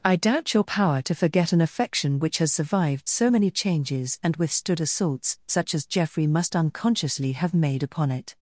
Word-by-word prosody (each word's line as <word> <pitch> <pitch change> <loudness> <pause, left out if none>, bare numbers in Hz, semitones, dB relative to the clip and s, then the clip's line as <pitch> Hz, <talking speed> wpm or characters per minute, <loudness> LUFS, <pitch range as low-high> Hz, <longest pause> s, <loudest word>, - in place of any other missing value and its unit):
I 190 -1 +5
doubt 225 - +1
your 210 - +5
power 185 -10 +1
to 170 +5 -3
forget 175 +2 +1
an 170 - +5
affection 155 - 0
which 160 0 0
has 160 -3 +2
survived 155 -4 -1
so 240 +1 +3
many 210 -5 +4
changes 140 -9 -2
and 165 -2 0
withstood 170 +1 -1
assaults 150 -2 -1
such 175 0 -1
as 150 -4 -3
Geoffrey 165 -3 -1
must 165 +4 +1
unconsciously 155 - 0
have 180 +6 -3
made 145 -6 +1
upon 145 -1 -2
it. 130 - -8
165 Hz, 185 wpm, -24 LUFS, 145-180 Hz, -, I